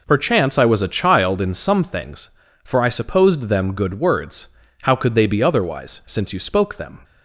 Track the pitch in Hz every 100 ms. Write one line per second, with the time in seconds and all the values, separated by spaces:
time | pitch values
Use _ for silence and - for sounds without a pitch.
0 | - 143 - 233 135 143 120 107 95 -
1 | 180 156 92 95 92 90 - 202 - 87
2 | 73 73 - _ _ _ - 127 120 -
3 | - 190 190 160 110 101 95 98 95 101
4 | 175 101 76 - - _ _ _ - 131
5 | 123 113 107 104 139 143 87 71 67 -
6 | - - 98 92 - - 101 - 69 69
7 | - _